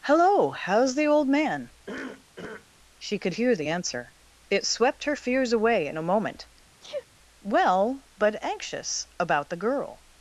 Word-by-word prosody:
"Hello! 345 +7 +5
how's 240 +8 +1
the 300 0 +2
old 295 -1 +3
man?" 285 +3 0 1.3
She 205 - -6
could 185 -3 -4
hear 240 +1 +2
the 150 -7 -5
answer. 150 -7 -4 0.3
It 200 -1 +1
swept 255 +6 +1
her 295 0 -1
fears 255 -1 -1
away 225 -8 +2
in - - -9
a 160 +2 -6
moment. 210 +4 -1 0.9
"Well, 240 - +2 0.2
but 210 0 +1
anxious 390 +5 -5
about 170 -4 -1
the 175 +2 -8
girl." 260 +4 -3
230 Hz, 140 wpm, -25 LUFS, 185-275 Hz, 1.3 s, Hello